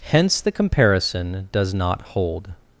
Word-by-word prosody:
Hence 170 +5 +3
the 210 - 0
comparison 95 - +1
does 100 -2 -1
not 90 0 -2
hold. 90 +1 -5
95 Hz, 130 wpm, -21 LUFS, 90-150 Hz, -, Hence